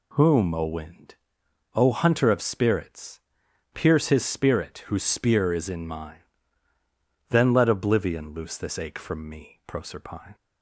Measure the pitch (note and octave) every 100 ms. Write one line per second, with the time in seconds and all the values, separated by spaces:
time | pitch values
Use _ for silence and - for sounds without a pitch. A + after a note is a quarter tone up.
0 | _ - D#3+ C#3+ F2+ D#2+ D#2+ D#2+ D#2+ E2+
1 | - - _ _ _ _ _ - B2+ A#2
2 | E3+ D#3+ B2 G2 - - A#2+ F#2 - -
3 | - - _ _ _ _ _ - D#3+ D#3
4 | - C3+ - - C3+ A#2 D#2 - - G2
5 | - - A#2+ A2 F#2 E2+ D#2 F2 E2 D#2
6 | D#2 - _ _ _ _ _ _ _ _
7 | _ _ _ A#2 B2+ B2 A#2 G2+ G2+ G#2+
8 | F#2+ D#2+ D2+ D2+ D#2+ - - - D#2 -
9 | - D#2+ D#2 D#2 D2 _ - E2 - D#2
10 | - F2+ - G#2 _ _